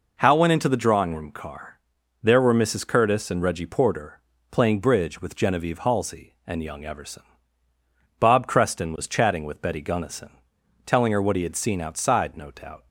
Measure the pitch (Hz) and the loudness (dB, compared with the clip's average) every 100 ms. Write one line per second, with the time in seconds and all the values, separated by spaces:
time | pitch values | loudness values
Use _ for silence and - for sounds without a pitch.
0 | _ _ 131 151 170 160 151 127 113 104 | _ _ 4 6 4 4 2 2 4 2
1 | 90 80 76 - 80 71 - _ _ _ | 2 -4 -10 -14 -14 -14 -18 _ _ _
2 | _ _ 110 127 127 117 110 101 - 127 | _ _ 4 6 6 4 2 -2 0 2
3 | 107 104 - 90 90 85 82 - 123 76 | 2 0 -2 -2 -2 -2 -4 2 2 0
4 | 76 - _ _ _ - 113 104 113 113 | -10 -20 _ _ _ 0 2 2 2 2
5 | 82 - 87 - 101 90 82 82 123 113 | 0 -6 -12 -2 -2 0 -4 -4 -2 -2
6 | 82 - - _ - 85 78 71 76 73 | -4 -12 -20 _ -8 -8 -8 -10 -12 -12
7 | 69 - _ _ _ _ _ _ _ _ | -14 -18 _ _ _ _ _ _ _ _
8 | _ _ 113 127 120 131 107 - 82 80 | _ _ 4 4 4 2 2 -2 -6 -6
9 | - - 110 85 76 73 90 80 71 87 | -6 0 0 0 -8 -8 -6 -6 -4 -6
10 | 78 - - _ _ _ _ _ - 127 | -6 -14 -18 _ _ _ _ _ 0 0
11 | 117 101 101 95 85 - - 95 80 - | 2 0 0 0 -4 -4 -4 -4 -6 -4
12 | - 120 78 80 73 - 71 78 _ | 0 0 0 -8 -18 -18 -18 -20 _